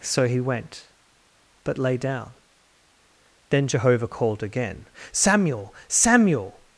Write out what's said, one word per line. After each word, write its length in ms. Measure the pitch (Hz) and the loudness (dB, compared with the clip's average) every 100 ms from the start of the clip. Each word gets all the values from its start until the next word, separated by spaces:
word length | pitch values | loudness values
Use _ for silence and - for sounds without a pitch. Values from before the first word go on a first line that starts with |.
So 260 | - - 123 | -2 0 0
he 140 | 123 | 0
went 460 | 127 120 - - - _ _ _ _ _ _ _ | -2 -4 -8 -20 -20 _ _ _ _ _ _ _
but 140 | - 139 | -8 -2
lay 180 | 131 123 | -2 -2
down. 360 | 135 131 - - _ _ _ _ _ _ _ _ _ _ _ | -4 -6 -10 -20 _ _ _ _ _ _ _ _ _ _ _
Then 180 | 143 139 | 0 0
Jehovah 400 | 135 123 120 113 | 2 2 2 0
called 340 | - 117 104 | -2 -2 -2
again, 440 | 104 127 113 - - - - | -6 -6 -6 -10 -18 -20 -10
"Samuel! 640 | - 202 208 175 117 98 - - | 0 2 4 2 -2 -10 -18 -4
Samuel!" 760 | - 233 240 208 139 98 - _ | 0 4 6 6 2 -2 -14 _